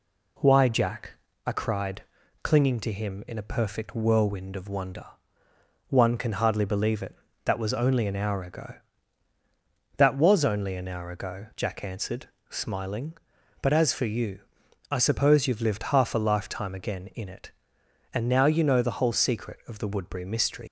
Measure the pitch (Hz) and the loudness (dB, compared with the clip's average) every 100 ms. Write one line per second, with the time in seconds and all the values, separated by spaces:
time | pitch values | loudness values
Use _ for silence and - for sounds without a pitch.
0 | _ _ _ _ 139 135 131 113 98 - | _ _ _ _ 6 6 6 2 -2 -2
1 | - - _ _ - - - 101 98 95 | -14 -20 _ _ -6 -4 -2 -2 -4 -8
2 | - _ _ _ - 151 139 120 117 98 | -14 _ _ _ 2 4 4 0 -2 -4
3 | 107 95 - 110 104 - 107 - - 113 | -6 -6 -8 -10 -4 -2 -2 -4 -6 -2
4 | 110 110 104 98 95 95 95 98 92 87 | 2 4 2 -2 -6 -8 -6 -4 -4 -8
5 | - - _ _ _ _ _ _ _ 131 | -14 -20 _ _ _ _ _ _ _ 4
6 | 117 117 117 98 113 107 101 104 107 107 | 4 4 -2 2 2 2 0 0 0 -2
7 | 110 - _ _ - 110 107 117 123 127 | -6 -12 _ _ -2 0 0 0 2 2
8 | 104 98 104 98 87 - - - _ _ | 0 0 -2 -2 -6 -12 -14 -16 _ _
9 | _ _ _ _ _ _ _ _ _ - | _ _ _ _ _ _ _ _ _ 4
10 | 135 135 165 202 139 104 98 92 92 90 | 4 6 4 6 2 0 -2 -4 -6 -6
11 | 87 87 95 95 104 - 98 - 98 95 | -8 -8 -8 -8 -14 -6 -6 -4 -8 -8
12 | - 123 - _ _ - - 98 95 107 | -6 -6 -8 _ _ -10 -6 -6 -4 -6
13 | 151 - _ _ _ _ 139 151 156 - | -6 -12 _ _ _ _ 0 2 2 0
14 | 117 113 110 95 _ _ _ _ _ 127 | -2 0 -4 -6 _ _ _ _ _ -2
15 | 135 127 143 151 131 110 113 104 - 139 | 0 2 6 6 4 0 0 -2 2 2
16 | 123 117 107 104 - - 98 95 110 92 | 4 0 2 0 -2 -8 -6 -6 -6 -6
17 | 92 - 95 92 - _ _ _ _ _ | -8 -10 -10 -10 -18 _ _ _ _ _
18 | _ 120 117 127 139 156 151 127 120 101 | _ -4 0 4 4 4 4 4 2 0
19 | 123 113 - 117 - - - 110 101 98 | 0 0 0 -2 -6 -14 -14 -6 -2 -2
20 | 87 92 90 110 - - - | -4 -8 -4 -2 -4 -4 -12